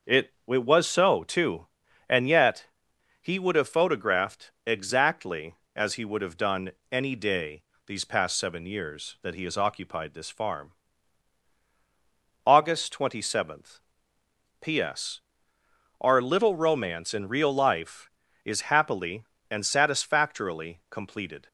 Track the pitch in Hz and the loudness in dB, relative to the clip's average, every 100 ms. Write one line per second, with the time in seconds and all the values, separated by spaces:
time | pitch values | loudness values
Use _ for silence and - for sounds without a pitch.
0 | - 131 - _ - 131 117 165 160 - | 4 2 2 _ -2 -2 6 4 6 2
1 | 190 104 82 - 151 82 - _ _ _ | 4 2 0 -2 -2 -4 -12 _ _ _
2 | _ 127 127 165 123 - - _ _ _ | _ 0 4 4 4 2 -18 _ _ _
3 | _ _ - 190 185 160 131 160 175 127 | _ _ -6 -2 2 2 2 2 2 2
4 | 107 92 98 - - _ - 110 95 127 | 0 0 0 -6 -20 _ -4 -4 0 2
5 | 147 - 95 82 80 - _ - 104 - | 2 0 -8 -8 -8 -18 _ -4 -4 -4
6 | 107 107 95 82 104 95 92 _ _ 127 | -6 -4 -6 -2 -2 -2 -6 _ _ -4
7 | 135 123 104 92 78 76 _ _ - 98 | -4 -4 -2 -2 -4 -12 _ _ -12 -10
8 | - 113 92 - 95 85 87 104 78 76 | -2 -2 0 -2 -4 -6 -8 -8 -8 -10
9 | - - 92 85 90 101 101 - 92 82 | -16 -12 -12 -8 -6 -2 -2 -2 -10 -8
10 | 78 80 76 - 107 78 73 _ _ _ | -8 -12 -16 -6 -6 -6 -10 _ _ _
11 | _ _ _ _ _ _ _ _ _ _ | _ _ _ _ _ _ _ _ _ _
12 | _ _ _ _ - 143 151 165 - - | _ _ _ _ 6 6 6 -4 -6 -4
13 | 135 110 - 110 82 73 - - _ _ | -4 -2 -4 -2 -4 -10 -20 -20 _ _
14 | _ _ _ _ _ _ - 151 80 - | _ _ _ _ _ _ -4 -2 -4 -6
15 | - - _ _ _ _ _ _ _ _ | -10 -12 _ _ _ _ _ _ _ _
16 | 127 131 123 185 220 170 160 151 95 85 | 2 2 4 2 2 2 0 2 -2 -6
17 | 85 107 98 131 151 135 135 87 82 - | -6 -6 -4 0 0 4 2 2 -4 -16
18 | - _ _ _ - 107 - 147 156 104 | -20 _ _ _ -6 -6 2 2 4 -4
19 | 87 101 - _ _ 107 101 139 147 139 | -4 -10 -16 _ _ -6 0 2 2 2
20 | - 151 151 - 101 80 82 85 _ - | 0 0 0 -2 -4 -4 -10 -14 _ -12
21 | 98 117 92 73 _ | -10 -10 -10 -12 _